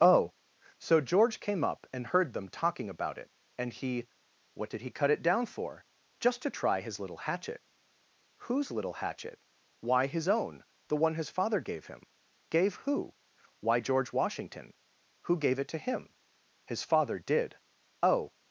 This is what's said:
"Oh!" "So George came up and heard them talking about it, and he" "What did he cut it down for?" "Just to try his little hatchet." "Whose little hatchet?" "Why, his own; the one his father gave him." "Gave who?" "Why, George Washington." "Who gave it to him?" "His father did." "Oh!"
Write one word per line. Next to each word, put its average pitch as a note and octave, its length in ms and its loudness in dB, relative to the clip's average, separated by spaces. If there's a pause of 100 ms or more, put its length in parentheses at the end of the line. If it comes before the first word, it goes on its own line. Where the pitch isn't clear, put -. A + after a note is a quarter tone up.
"Oh!" D3 300 6 (460)
"So D#3+ 200 4
George G3+ 400 4
came G3 240 -2
up F#2 300 -2
and B2 140 -6
heard E3 280 0
them G2 160 -4
talking C#3 400 -4
about E2 300 -6
it, - 140 -16 (240)
and B2 160 -4
he" B2 340 -4 (480)
"What - 140 -6
did A#2 140 -6
he B2+ 80 -8
cut C#3+ 180 0
it C#3+ 140 2
down G3+ 240 2
for?" E2 400 -8 (340)
"Just A#3+ 220 2
to C4+ 80 -2
try G2 300 0
his G#2 180 -8
little F2+ 180 -8
hatchet." - 460 -6 (720)
"Whose C4+ 360 -4
little F#2+ 220 -2
hatchet?" - 480 -8 (400)
"Why, B2+ 240 2
his D3+ 240 -2
own; C#3 360 -2 (240)
the D3+ 80 2
one D#3+ 180 2
his D#3 160 -4
father G3+ 300 0
gave F2 260 -8
him." B1+ 160 -14 (480)
"Gave F#3 240 2
who?" - 400 -4 (460)
"Why, A#2 200 2
George C3 320 0
Washington." F#2+ 640 -4 (480)
"Who E3+ 160 0
gave C3 200 2
it C#3 100 -4
to D#3+ 100 -6
him?" - 340 -6 (540)
"His A#2 160 -6
father B2+ 360 2
did." B2 380 0 (460)
"Oh!" A2 300 2 (180)